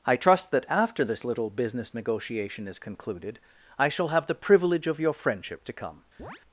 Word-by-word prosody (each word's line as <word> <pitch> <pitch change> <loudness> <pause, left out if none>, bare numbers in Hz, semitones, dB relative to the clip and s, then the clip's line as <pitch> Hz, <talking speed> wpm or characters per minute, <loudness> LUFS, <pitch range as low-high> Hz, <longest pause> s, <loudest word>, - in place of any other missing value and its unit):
"I 125 - +4
trust 185 +6 +5
that - - +1
after 225 +2 +1
this 115 - -1
little 115 -2 -4
business 120 +2 -3
negotiation 110 -2 -5
is 95 - -6
concluded, - - -11 0.4
I 140 +1 +4
shall 170 +4 +1
have 165 +1 +1
the 165 - -2
privilege 180 -4 +4
of 160 -1 -2
your 160 -1 +1
friendship 150 - -4
to - - -9
come." - - -13
145 Hz, 185 wpm, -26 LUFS, 115-175 Hz, 0.4 s, trust